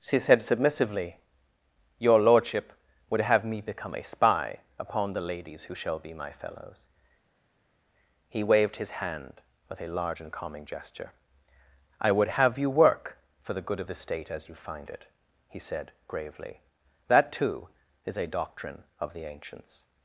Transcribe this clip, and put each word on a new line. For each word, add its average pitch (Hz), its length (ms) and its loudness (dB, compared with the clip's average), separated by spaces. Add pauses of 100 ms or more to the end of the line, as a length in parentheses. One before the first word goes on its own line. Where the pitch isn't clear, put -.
She - 140 0
said 120 240 6
submissively: 110 760 0 (800)
'Your 117 200 8
lordship 113 540 4 (380)
would 110 100 0
have 107 240 4
me 110 160 -4
become 104 320 -8
a - 100 -8
spy 82 580 2 (180)
upon 101 340 -2
the 95 80 -2
ladies 85 440 -8
who - 100 -10
shall 80 240 -4
be 82 120 -14
my 73 200 -10
fellows?' - 560 -14 (1400)
He 110 160 -4
waved 107 320 4
his 107 160 -6 (100)
hand 78 400 -8 (280)
with - 120 -10
a 85 60 -8
large 85 340 -4
and 78 100 -12
calming 76 340 -10
gesture. - 480 -12 (880)
'I 110 120 2
would 101 160 4
have 131 320 2
you 139 100 0
work - 480 4 (240)
for 104 120 -8
the 90 80 -2
good 95 180 -4
of 87 100 -8
the 92 60 -6
State 82 360 -6
as 78 200 -8
you - 40 -16
find 76 360 -12
it,' - 180 -16 (400)
he - 120 -12
said 76 320 -6 (160)
gravely. 78 520 -10 (480)
'That, 139 240 4
too, 92 380 -4 (340)
is 98 140 -6
a 87 100 -4
doctrine 78 560 -8 (160)
of 78 140 -8
the 80 100 -10
Ancients.' - 640 -14 (200)